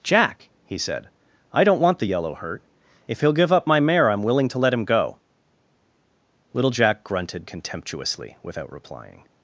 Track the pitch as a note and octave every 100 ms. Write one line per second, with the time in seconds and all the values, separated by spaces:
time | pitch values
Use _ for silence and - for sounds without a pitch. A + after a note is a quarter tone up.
0 | - G3+ G#3+ - _ _ _ F#2 - C2+
1 | - _ _ _ _ C3 G3 E3+ E3 A2
2 | G#2 F2+ E2 D2 E2+ F#2 _ _ _ _
3 | - A#2 D3+ D3+ F3 F3+ D#3+ D3+ D3 F3
4 | B2 G2+ G#2+ C3+ C3 B2+ B2+ B2 G2+ A2+
5 | C2+ - _ _ _ _ _ _ _ _
6 | _ _ _ _ _ B2 C3 A2+ A2+ G#2+
7 | - F#2 F2+ F2+ E2 F2 - E2+ - D2+
8 | C2+ - A#1 - F2 - C#2 C#2+ - B1
9 | G1+ G1+ _ _